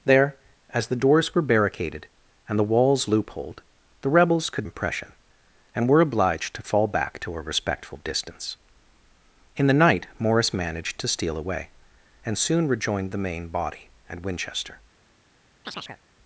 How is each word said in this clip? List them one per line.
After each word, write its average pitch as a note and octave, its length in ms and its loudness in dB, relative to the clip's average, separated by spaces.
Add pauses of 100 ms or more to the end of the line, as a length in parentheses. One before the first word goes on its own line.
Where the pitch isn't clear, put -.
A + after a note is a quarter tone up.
There, C3+ 320 6 (380)
as A#2 140 -2
the C3 80 -2
doors C#3 400 4
were E3+ 80 2
barricaded, G2 640 0 (420)
and G#2+ 80 0
the G#2+ 120 2
walls B2+ 380 2
loopholed, F#2 540 -2 (400)
the C3+ 80 -2
rebels E3+ 400 4
could G#2+ 180 -6
impression, - 460 -6 (680)
and A#2 120 0
were D3 140 6
obliged G#2+ 540 0
to - 80 -10
fall G#2+ 240 2
back - 320 -4
to F2 160 -8
a E2 60 -6
respectful - 600 -6
distance. - 540 -8 (1000)
In C#3 100 2
the C#3 60 6
night C#3+ 340 4 (100)
Morris A2+ 340 2
managed E2 480 -6
to - 80 -6
steal D#2+ 300 -4
away, D#2+ 320 -6 (560)
and A2 120 -4
soon E3 300 0
rejoined G#2+ 440 -2
the G#2 60 -6
main E2+ 320 -6
body E2 420 -6 (180)
at F2 140 -12
Winchester. - 580 -8 (1400)